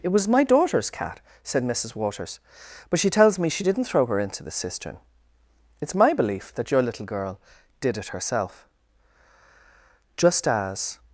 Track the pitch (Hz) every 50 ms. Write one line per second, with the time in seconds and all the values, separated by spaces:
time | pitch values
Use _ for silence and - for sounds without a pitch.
0 | - 175 185 208 190 208 233 262 285 269 254 285 349 - - 117 101 - - -
1 | 87 82 - - _ _ - - _ - - 135 123 123 117 - - 113 - 110
2 | 107 104 101 - 87 - - - _ _ - - - - - - - _ - 170
3 | - 196 - 214 214 220 190 185 170 160 - - 202 185 196 247 254 - - 156
4 | 127 113 107 101 104 98 - - 69 - - - - 90 - - - 80 - -
5 | _ _ _ _ _ _ _ _ _ _ _ _ _ _ _ _ 151 - - 185
6 | 214 285 339 220 131 104 98 95 - - - - 120 - 143 131 127 120 107 -
7 | 107 95 107 98 98 95 92 _ _ _ - - _ _ _ _ - 131 110 107
8 | 101 - - 92 - - 131 113 98 90 - - - _ _ _ _ _ _ _
9 | _ _ _ _ _ _ _ _ _ _ _ _ _ - _ _ _ _ _ _
10 | _ _ _ - 165 175 175 - - 151 120 107 98 95 98 - - - - _
11 | _ _